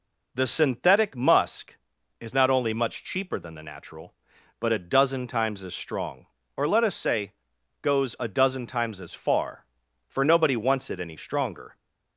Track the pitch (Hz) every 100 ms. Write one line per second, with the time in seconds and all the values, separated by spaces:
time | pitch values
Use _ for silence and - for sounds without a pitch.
0 | _ _ _ 127 131 - 151 120 175 208
1 | 208 127 135 143 85 - - - _ _
2 | _ _ 113 131 131 131 120 110 117 -
3 | - 185 190 104 82 80 78 71 - 78
4 | 87 _ _ _ _ _ 113 107 87 131
5 | 135 131 123 120 110 101 92 - - 104
6 | 82 65 - _ _ - 147 214 226 -
7 | 151 117 101 _ _ _ _ _ 143 143
8 | 135 - 120 104 131 131 120 127 117 95
9 | 90 - - 120 69 50 _ _ _ _
10 | _ - 139 165 156 123 117 135 - 92
11 | 85 78 - 143 123 78 64 _ _ _
12 | _